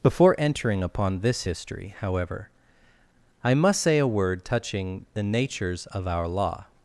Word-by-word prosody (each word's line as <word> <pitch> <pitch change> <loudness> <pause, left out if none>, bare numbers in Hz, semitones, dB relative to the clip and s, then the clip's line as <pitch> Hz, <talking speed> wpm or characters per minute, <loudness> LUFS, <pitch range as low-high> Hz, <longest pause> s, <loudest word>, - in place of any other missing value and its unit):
Before 180 +2 +7
entering 125 -9 0
upon 95 +1 -2
this 120 +5 0
history, 95 +2 -7
however, 90 -4 -4 0.9
I 125 +1 +4
must 190 +8 +5
say 160 -4 +5
a 140 -2 +4
word 95 -4 -1
touching 100 -6 -4
the 105 -1 -3
natures 100 -5 -2
of 95 -2 -6
our 85 -1 -2
law. 95 +4 -3
100 Hz, 150 wpm, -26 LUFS, 95-125 Hz, 0.9 s, Before